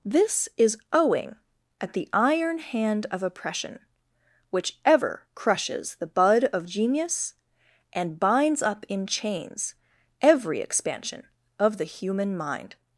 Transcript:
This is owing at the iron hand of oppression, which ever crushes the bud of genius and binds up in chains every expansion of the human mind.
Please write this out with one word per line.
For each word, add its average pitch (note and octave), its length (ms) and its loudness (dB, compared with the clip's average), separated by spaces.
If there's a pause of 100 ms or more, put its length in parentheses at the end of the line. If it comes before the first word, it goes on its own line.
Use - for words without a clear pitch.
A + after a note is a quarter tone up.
This E4 540 2
is A3 200 4 (140)
owing C#4+ 440 2 (440)
at - 140 -10
the - 180 -4
iron D#4+ 460 0
hand A3 540 -2
of F#3 100 -6
oppression, - 580 -6 (720)
which - 340 -4
ever B3+ 520 4
crushes - 640 -2
the E3 80 -6
bud G3+ 380 4
of F3 200 -2
genius A#3+ 680 -2 (580)
and E3+ 260 -4
binds C#4 440 2
up G#3 240 -2
in G3 200 -4
chains - 680 -6 (460)
every A#3 400 4
expansion - 600 -6 (360)
of G#3+ 180 4
the E3 80 -2
human F#3+ 520 -4
mind. C#3+ 400 -8 (200)